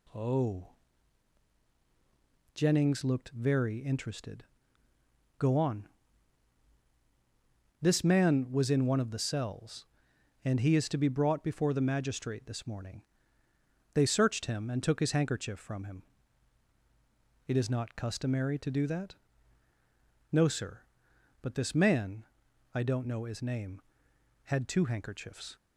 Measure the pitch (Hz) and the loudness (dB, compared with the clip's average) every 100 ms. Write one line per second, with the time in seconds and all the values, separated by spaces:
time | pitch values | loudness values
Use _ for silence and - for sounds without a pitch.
0 | _ 113 113 131 120 92 92 _ _ _ | _ -8 -2 0 0 -4 -10 _ _ _
1 | _ _ _ _ _ _ _ _ _ _ | _ _ _ _ _ _ _ _ _ _
2 | _ _ _ _ _ - 151 151 143 139 | _ _ _ _ _ 0 4 4 4 2
3 | 131 127 - 117 123 139 120 110 135 135 | 0 -2 -4 -4 0 2 0 -2 -2 -2
4 | - - - 110 - _ _ _ _ _ | -2 -10 -12 -16 -18 _ _ _ _ _
5 | _ _ _ _ 135 135 160 104 101 _ | _ _ _ _ 2 4 2 -2 -10 _
6 | _ _ _ _ _ _ _ _ _ _ | _ _ _ _ _ _ _ _ _ _
7 | _ _ _ _ _ _ _ _ 165 180 | _ _ _ _ _ _ _ _ 2 4
8 | 170 185 180 139 123 131 131 139 127 135 | 6 6 6 4 2 0 2 4 4 2
9 | 120 107 - 147 117 95 110 - - _ | 0 -4 -4 -2 -4 -8 -14 -18 -20 _
10 | _ _ _ _ 131 131 135 160 - 143 | _ _ _ _ 0 2 4 2 2 0
11 | 143 131 147 151 160 - 147 135 131 139 | 0 2 0 0 -4 -2 0 2 0 0
12 | 135 123 - 110 - 113 - 101 92 104 | -4 -6 -8 -10 -10 -10 -8 -10 -10 -16
13 | _ _ _ _ _ _ _ _ _ 147 | _ _ _ _ _ _ _ _ _ 2
14 | 139 - 220 - - 110 110 123 - 151 | 4 4 2 2 -4 -4 -2 -2 0 0
15 | 151 147 143 117 - 98 - 101 98 92 | 0 0 0 -2 -6 -10 -10 -10 -10 -12
16 | _ _ _ _ _ _ _ _ _ _ | _ _ _ _ _ _ _ _ _ _
17 | _ _ _ _ - 131 110 120 113 - | _ _ _ _ 0 0 2 -2 -2 -6
18 | 120 - 131 131 135 143 - 135 143 165 | -6 -4 -2 0 -2 -4 -4 -2 -2 -4
19 | 190 - _ _ _ _ _ _ _ _ | -8 -16 _ _ _ _ _ _ _ _
20 | _ _ _ 156 160 - 95 92 _ _ | _ _ _ 4 4 2 -10 -14 _ _
21 | _ _ _ _ 127 127 123 151 202 143 | _ _ _ _ -8 -6 -2 4 4 4
22 | 98 107 - _ _ _ _ 127 120 131 | 0 -10 -16 _ _ _ _ -2 0 -2
23 | 123 117 117 107 123 120 98 98 _ _ | -2 -6 -6 -6 -6 -4 -8 -12 _ _
24 | _ _ _ _ - 139 120 185 143 113 | _ _ _ _ -4 -2 0 0 0 -2
25 | 101 98 - - - - _ | -6 -12 -14 -14 -16 -18 _